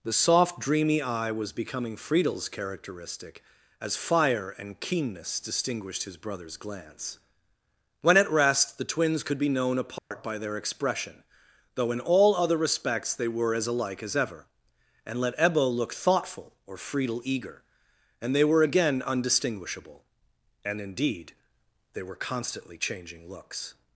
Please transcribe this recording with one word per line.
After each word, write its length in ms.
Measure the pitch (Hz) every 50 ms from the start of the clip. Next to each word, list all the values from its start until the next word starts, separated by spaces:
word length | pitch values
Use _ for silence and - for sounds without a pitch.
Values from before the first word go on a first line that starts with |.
| _
The 100 | 113 110
soft 460 | - - 170 170 170 180 175 - 127
dreamy 400 | 113 131 151 151 156 156 151 156
eye 320 | 135 127 120 113 113 113
was 220 | 110 110 110 - -
becoming 420 | 120 113 - - 127 123 113 110
Friedel's 540 | - - - 151 180 175 135 101 95 87 -
characteristic, 920 | - - 101 98 98 - - - 92 87 85 - - - 92 85 - - _ _ _ _ _ _ _ _
as 160 | 113 104 -
fire 600 | - - - 165 165 156 139 120 107 95 95 98
and 220 | - 101 101 98 _
keenness 600 | - - 185 175 147 120 95 85 80 - - -
distinguished 680 | - 113 101 - - 131 120 110 98 95 90 - -
his 120 | 101 90
brother's 400 | 82 - 107 101 90 87 80 78
glance. 640 | - - 104 101 92 78 76 71 - - - - _ _ _ _ _ _ _ _ _ _ _ _ _ _ _ _ _
When 160 | - 160 180
at 140 | 190 202 -
rest, 480 | 156 156 143 139 139 - - - - -
the 60 | 131
twins 360 | - - 160 165 160 160 151
could 160 | - - 147
be 120 | 131 143 147
known 280 | 135 131 127 127 127
apart 460 | 127 123 - - - _ _ 104 - -
by 160 | 113 110 104
their 180 | 110 107 107
expression, 640 | 104 - - - _ 143 131 110 - - 95 78 - _ _ _ _ _ _ _ _ _ _ _
though 160 | 131 123 117
in 80 | 120 123
all 360 | - - 175 190 202 208 202
other 220 | 180 175 160 170
respects 560 | 156 160 147 - - - 139 117 110 - - -
they 140 | - 120
were 260 | 117 113 117 117 113 113
as 140 | 117 107
alike 340 | 120 120 120 113 98 98 -
as 140 | 110 104 -
ever; 320 | 143 131 113 87 76 73 _ _ _ _ _ _ _ _ _ _ _ _
and 160 | - 117 120
let 160 | 127 123 -
Ebbo 340 | - 160 175 160 151 135 127
look 220 | 120 120 117 - -
thoughtful 640 | - - 180 185 180 - - - - - - _ _ _
or 120 | - 98
Friedel 440 | 90 - - - 143 131 120 113 123 120
eager 400 | 131 135 127 110 87 73 - _ _ _ _ _ _ _ _ _ _ _ _
and 160 | 110 123 135
they 80 | 143 151
were 200 | 151 160 160 156
again 400 | 147 131 180 175 151 135 127 -
undistinguishable; 1000 | 135 131 127 120 123 - - - 127 110 98 87 - - 95 78 78 76 - _ _ _ _ _ _ _ _ _ _ _ _ _
and 160 | 104 104 104
indeed 520 | 101 98 95 113 143 147 104 87 80 - - _ _ _ _ _ _ _ _ _ _ _ _
they 80 | 104
were 140 | 92 92 95
constantly 640 | - - - 131 123 113 - - 101 - 82 87 82
changing 500 | - - 113 92 87 82 85 85 82 85
looks. 460 | 95 85 - _ - - - - - _ _ _ _